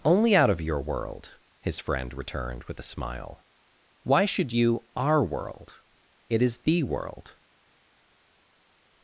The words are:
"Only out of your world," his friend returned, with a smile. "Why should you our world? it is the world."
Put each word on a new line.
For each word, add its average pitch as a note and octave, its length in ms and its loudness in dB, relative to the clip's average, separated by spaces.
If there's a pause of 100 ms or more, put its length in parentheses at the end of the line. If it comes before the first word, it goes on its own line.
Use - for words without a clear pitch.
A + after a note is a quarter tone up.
"Only G#3 320 4
out C#3+ 140 6
of F#2 100 2
your D#2 220 0
world," A1 520 -6 (280)
his - 180 -4
friend C2 360 -4
returned, B1+ 500 -6
with - 160 -10
a - 100 0
smile. A#1+ 560 -8 (580)
"Why D3 200 2
should D#3 300 -2
you A#2 320 2 (100)
our C#3+ 260 2
world? - 600 -6 (480)
it A2+ 120 2
is B2 180 2
the E3+ 240 2
world." C2 520 -8 (1700)